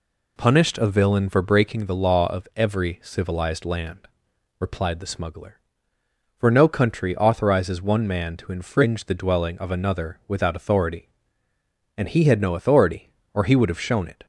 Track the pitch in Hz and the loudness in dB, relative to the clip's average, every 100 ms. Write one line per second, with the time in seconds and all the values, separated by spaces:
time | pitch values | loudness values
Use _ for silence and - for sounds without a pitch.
0 | _ _ _ - 120 147 165 - 107 101 | _ _ _ 0 4 4 2 0 0 2
1 | 101 101 98 98 92 104 104 117 98 92 | 2 2 2 -2 2 2 2 -4 -6 -2
2 | 92 90 87 92 - - 110 98 90 82 | 2 2 0 -4 -10 -4 -2 -2 -4 -6
3 | - - 90 82 82 80 87 85 80 - | -10 -6 -4 -4 -4 -4 -6 -6 -8 -14
4 | _ _ _ _ _ _ - - 90 85 | _ _ _ _ _ _ -10 -4 -4 -4
5 | - - 82 - - _ _ _ _ _ | -10 -10 -10 -12 -20 _ _ _ _ _
6 | _ _ _ _ 120 123 156 - 120 - | _ _ _ _ 4 6 4 4 -2 0
7 | 92 90 107 113 104 95 92 87 92 110 | -6 0 0 2 2 2 0 -4 -2 0
8 | 107 90 82 85 - 90 - - 123 110 | 0 -4 -6 -10 -10 -12 -4 0 2 0
9 | - 90 92 90 85 87 92 90 98 90 | -6 -4 0 0 -2 -6 -6 -4 -2 -4
10 | 80 - - 98 90 82 - 101 82 85 | -6 -12 -8 -2 -2 -2 0 2 2 -4
11 | _ _ _ _ _ _ _ _ _ - | _ _ _ _ _ _ _ _ _ -8
12 | 98 165 151 107 98 85 - 143 92 76 | -2 2 2 2 0 -2 2 4 4 0
13 | _ _ _ 104 98 131 104 - - 117 | _ _ _ -4 2 4 4 2 -2 -2
14 | 87 - | -4 -12